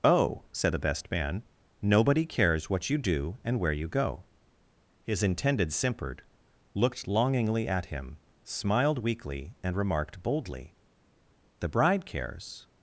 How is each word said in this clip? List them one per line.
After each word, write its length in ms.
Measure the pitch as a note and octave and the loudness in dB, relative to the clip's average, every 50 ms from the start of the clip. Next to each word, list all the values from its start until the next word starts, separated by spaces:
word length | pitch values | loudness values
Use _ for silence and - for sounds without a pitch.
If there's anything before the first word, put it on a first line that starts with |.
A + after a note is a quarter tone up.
| - | 6
"Oh," 420 | C#3 F3 E3 G2+ B1+ - - - - | 6 6 6 4 2 0 -6 -12 -12
said 220 | - - - F2 | -6 0 0 0
the 80 | E2 D2+ | 0 2
best 320 | D#2+ D#2 C#2+ - - - | 0 0 -2 -2 -4 -4
man, 320 | - E2+ C#2+ C#2+ D#2+ G#2+ - - _ _ _ _ _ _ | -2 -2 -2 -2 -4 -6 -8 -12 _ _ _ _ _ _
"nobody 440 | - G2+ G#2 G#2+ A2+ C3 C#3+ D#3 E3 | 2 4 6 6 6 6 4 2 0
cares 440 | - - - G#2 E2+ D#2+ D#2+ - - | -2 0 2 4 4 4 2 0 -2
what 200 | G2 F2+ - - | -2 -2 0 -2
you 100 | C#3 D3+ | -2 0
do 380 | B2 G2+ E2 C#2 C#2+ D#2+ G2+ - | 0 0 0 0 0 -4 -6 -6
and 160 | - A#2 B2+ A2+ | -4 -4 -2 0
where 140 | F2+ D#2 | 0 0
you 160 | D2+ D2 D#2+ E2 | 0 -2 -4 -2
go!" 380 | - C3+ C3+ F#2 - - - _ _ _ _ _ _ _ _ _ _ _ _ _ _ _ | -2 -2 -2 -2 -4 -6 -14 _ _ _ _ _ _ _ _ _ _ _ _ _ _ _
His 220 | _ - A2 E2+ G#2 | _ -4 -2 2 2
intended 480 | F#2+ F2+ - - C#3 C#3+ A2+ F2+ D#2 | 0 0 2 0 0 2 2 0 0
simpered, 500 | D2+ - - B2+ A#2+ - D2 C2 C2 - - _ _ _ _ _ _ _ _ _ | 0 -2 -2 -2 -2 -4 -6 -8 -8 -10 -16 _ _ _ _ _ _ _ _ _
looked 360 | _ G2 A2 A2 - - - G2 | _ 2 2 2 2 -4 -6 0
longingly 580 | G2+ G#2+ A#2+ C3+ C3+ B2+ A2+ G#2+ A2 A2+ A2+ | 2 2 2 2 2 2 0 0 0 0 0
at 200 | D2 F#2 F#2 E2+ | 0 -2 -2 -2
him, 320 | - - C#2 C2+ C2 C#2+ - _ _ _ _ _ | -4 -8 -8 -8 -10 -14 -16 _ _ _ _ _
smiled 540 | - - - - G2+ G#2 A#2+ C3+ D3+ D#3 C3 | -12 -10 -4 0 2 2 4 4 2 0 0
weakly, 580 | G#2 A#2 A2+ - - D2 C#2 C#2 C#2 E2 - _ | -2 -2 -2 -2 -6 -6 -6 -6 -8 -10 -14 _
and 140 | - F2+ F2+ | -4 -2 0
remarked 480 | F#2+ G2+ G2 E2+ D2+ D2+ - - F2 | 0 0 2 0 0 0 -2 -8 -6
boldly, 540 | - A#2 C3+ D#3 A#2+ F#2+ C2+ C2 B1+ - _ _ _ _ _ _ _ _ _ _ _ _ _ _ _ _ _ _ | -4 -2 -2 -2 -4 -6 -10 -10 -12 -14 _ _ _ _ _ _ _ _ _ _ _ _ _ _ _ _ _ _
"The 100 | F2 D#2+ | -6 0
bride 360 | - A2+ C3+ E3+ G3 G3 - | 2 2 4 4 2 0 -4
cares." 640 | - - C#2 B1+ A#1 - E2+ - - - - - _ _ _ | -6 -6 -6 -6 -6 -8 -12 -14 -16 -16 -18 -20 _ _ _